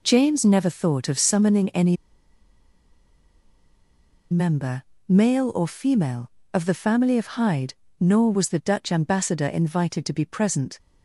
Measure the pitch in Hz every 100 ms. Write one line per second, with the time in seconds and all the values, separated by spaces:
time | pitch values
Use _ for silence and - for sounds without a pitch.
0 | - 247 285 302 208 196 180 - 175 139
1 | 139 135 - 202 214 208 190 180 175 175
2 | _ _ _ _ _ _ _ _ _ _
3 | _ _ _ _ _ _ _ _ _ _
4 | _ _ _ 175 175 147 131 127 _ -
5 | - 190 233 262 254 - 165 - 269 254
6 | 143 120 120 - _ 190 170 175 214 233
7 | 254 247 - - 226 147 131 - - _
8 | 180 208 233 196 175 165 - 202 - 170
9 | 151 190 - 160 143 165 160 180 170 -
10 | 151 151 151 - 208 151 131 - _ _